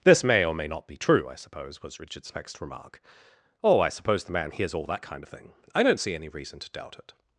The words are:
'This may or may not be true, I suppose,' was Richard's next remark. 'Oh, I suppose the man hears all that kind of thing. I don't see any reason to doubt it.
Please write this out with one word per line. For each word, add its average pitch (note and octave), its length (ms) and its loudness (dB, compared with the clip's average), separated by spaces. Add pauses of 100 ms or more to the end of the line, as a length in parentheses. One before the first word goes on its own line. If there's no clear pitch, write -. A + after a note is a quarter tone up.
'This F3+ 200 8
may A#2 200 6
or E2 120 0
may D#2 120 -4
not D#2 200 -8
be - 100 -16
true, F2+ 320 2
I C2 60 -14
suppose,' C#2 480 -14
was D2+ 180 -14
Richard's - 340 -16
next - 280 -12
remark. - 400 -14 (640)
'Oh, F3 180 6
I D#2+ 80 4
suppose G2+ 340 -2
the - 80 -14
man E2 200 -2
hears F2+ 220 -4
all D#2+ 140 -4
that F#2 160 -6
kind C#2+ 200 -12
of - 80 -18
thing. - 240 -18 (220)
I G#3 80 2
don't C4 180 2
see F#2 160 -4
any D#2 120 -10
reason D2 320 -12
to - 120 -14
doubt - 280 -12
it. - 140 -20 (260)